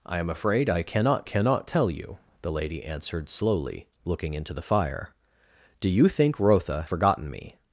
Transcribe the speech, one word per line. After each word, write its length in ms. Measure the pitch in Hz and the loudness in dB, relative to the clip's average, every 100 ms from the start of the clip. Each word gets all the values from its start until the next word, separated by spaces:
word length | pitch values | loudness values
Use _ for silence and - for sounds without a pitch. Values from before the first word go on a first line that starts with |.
"I 140 | - 87 | -4 -4
am 100 | 85 | -2
afraid 400 | 82 107 110 135 | -2 0 2 2
I 140 | 87 | 0
cannot 440 | - 107 123 143 | 0 0 2 0
cannot 460 | - 101 113 135 - | 0 0 2 0 0
tell 220 | 170 110 | 0 0
you," 280 | 73 - 98 _ _ | -2 -10 -16 _ _
the 100 | 82 | -4
lady 320 | 78 78 80 | -4 -4 -6
answered 440 | - 78 - 85 73 | -8 -8 -6 -6 -6
slowly, 580 | - 107 98 67 50 - _ | -2 0 0 -2 -8 -14 _
looking 300 | 85 87 78 | -6 -4 -4
into 200 | 76 78 | -6 -6
the 80 | 73 | -8
fire. 520 | - 104 78 71 82 _ _ _ _ _ _ _ | 0 0 0 -4 -12 _ _ _ _ _ _ _
"Do 80 | 98 | 0
you 200 | 92 185 | 6 4
think 320 | - 147 147 | 6 2 4
Rotha 460 | 101 101 - 73 | 6 6 4 -6
forgotten 460 | 80 85 98 - 73 | -4 2 2 2 -4
me?" 280 | 53 - _ _ | -10 -14 _ _